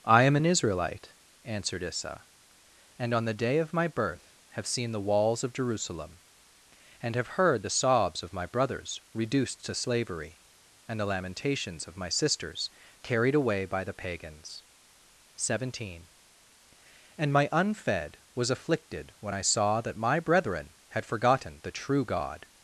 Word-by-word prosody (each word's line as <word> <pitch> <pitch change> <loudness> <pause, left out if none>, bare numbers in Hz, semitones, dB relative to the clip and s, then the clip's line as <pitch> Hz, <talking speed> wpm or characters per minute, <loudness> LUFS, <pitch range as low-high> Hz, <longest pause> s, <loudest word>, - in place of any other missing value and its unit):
"I 115 +2 +10
am 140 +2 +7
an 150 +3 +4
Israelite," 115 - +1 0.3
answered 105 -4 -4
Issa; - - -6 0.7
"and 120 -1 -2
on 115 -1 +2
the 110 -1 -1
day 120 +7 +2
of 165 0 -2
my 170 0 +3
birth 160 - -4 0.2
have - - -8
seen 120 -2 -1
the 105 - -3
walls 105 +4 +3
of 130 -2 -3
Jerusalem, 105 - -4 0.8
and 120 -1 -4
have 125 -2 -3
heard 185 -2 +4
the - - -5
sobs 130 -2 +4
of - - -11
my - - -5
brothers - - -2
reduced 115 +3 -1
to - - -5
slavery, 115 -11 -2 0.5
and 110 -2 -5
the - - 0
lamentations 95 - -3
of - - -17
my - - -6
sisters - - +1 0.3
carried 125 +4 +3
away 115 -10 +3
by 95 0 -3
the 100 +1 -7
Pagans; 85 -3 -10 0.7
seventeen. 110 -9 -3 1.1
"And 150 -2 +1
my 145 0 +6
unfed 190 +7 0 0.2
was 125 0 +1
afflicted 155 +6 -3
when 100 -2 -6
I 100 - -3
saw 105 +4 +4
that - - -7
my 115 +8 +2
brethren 170 +3 +1
had - - -4
forgotten 75 +1 +2
the 90 - -7
true 140 +7 0
God. - - -4
115 Hz, 155 wpm, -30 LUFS, 100-135 Hz, 1.1 s, I